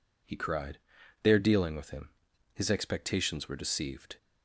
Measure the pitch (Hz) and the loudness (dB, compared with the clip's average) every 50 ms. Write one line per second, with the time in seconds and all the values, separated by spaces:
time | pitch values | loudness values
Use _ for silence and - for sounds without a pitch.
0 | _ _ _ _ _ _ - - - - 80 76 69 69 76 - _ _ _ - | _ _ _ _ _ _ -10 -8 -6 -4 -4 -4 -4 -8 -12 -14 _ _ _ -20
1 | - - _ _ - 107 107 104 98 110 107 98 90 80 76 76 - - - - | -20 -20 _ _ 6 6 6 8 6 6 4 4 4 0 -4 -6 -8 -10 -12 -12
2 | - - _ _ _ _ _ _ _ _ _ - 98 98 104 - - - 95 90 | -14 -16 _ _ _ _ _ _ _ _ _ -6 0 0 0 0 0 -4 -6 -6
3 | _ - 104 95 90 - 82 76 - - 71 71 73 - - - 76 69 67 - | _ -2 -2 0 0 -2 -4 -6 -8 -8 -8 -8 -6 -6 -4 -4 -4 -6 -8 -12
4 | - _ - _ _ _ _ _ | -16 _ -20 _ _ _ _ _